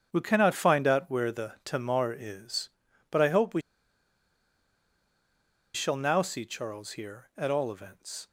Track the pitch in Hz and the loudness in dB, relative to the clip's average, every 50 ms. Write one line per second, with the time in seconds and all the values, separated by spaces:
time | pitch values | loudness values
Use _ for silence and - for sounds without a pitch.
0 | _ _ - 170 - - 220 214 214 185 - - - 180 151 143 139 139 135 139 | _ _ -4 -4 2 2 4 6 6 4 4 4 4 4 4 6 6 4 4 4
1 | - - 131 123 120 117 117 120 110 107 - _ _ - - 131 120 123 127 131 | 2 -2 -2 0 0 0 -2 -4 -8 -8 -10 _ _ -6 -6 -4 -2 0 0 0
2 | 127 117 117 - 120 107 98 98 110 127 - - - - _ _ _ _ _ _ | 0 0 -4 -8 -10 -12 -12 -12 -12 -8 -8 -8 -8 -8 _ _ _ _ _ _
3 | _ _ - 156 151 147 160 202 226 220 - 165 - _ _ _ _ _ _ _ | _ _ 2 4 4 6 4 2 2 2 -2 -6 -6 _ _ _ _ _ _ _
4 | _ _ _ _ _ _ _ _ _ _ _ _ _ _ _ _ _ _ _ _ | _ _ _ _ _ _ _ _ _ _ _ _ _ _ _ _ _ _ _ _
5 | _ _ _ _ _ _ _ _ _ _ _ _ _ _ - - - 170 139 135 | _ _ _ _ _ _ _ _ _ _ _ _ _ _ -8 -4 -2 -2 -2 0
6 | 135 143 160 190 - - - 135 113 _ - - 123 113 104 107 107 - - - | 0 2 2 2 0 0 -6 -8 -8 _ -10 -10 -8 -10 -10 -12 -12 -14 -12 -12
7 | 107 101 101 113 127 _ _ - 156 135 143 147 139 117 104 92 - 95 98 _ | -12 -12 -12 -16 -18 _ _ -6 -2 -2 0 0 -2 -4 -6 -10 -14 -20 -20 _
8 | _ - - - - _ | _ -14 -14 -14 -14 _